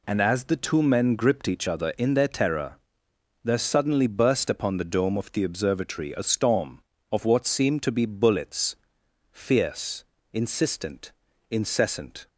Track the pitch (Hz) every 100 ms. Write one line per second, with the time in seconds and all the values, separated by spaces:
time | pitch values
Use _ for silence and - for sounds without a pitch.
0 | - 104 101 127 - 165 - 156 151 123
1 | 123 110 117 139 - 90 95 82 80 -
2 | 123 139 139 - 95 80 71 - _ _
3 | _ _ _ _ 113 117 - 147 147 143
4 | 123 101 117 131 - 110 101 92 85 92
5 | 95 101 - - 92 87 101 95 92 -
6 | 73 - - - 127 107 71 64 _ _
7 | _ 107 113 120 - - 135 147 139 117
8 | 113 101 113 95 - - - - _ _
9 | _ _ _ - - 123 80 - - -
10 | _ _ _ 110 117 - 160 - 78 67
11 | - _ _ _ _ 110 104 - 107 -
12 | 67 - -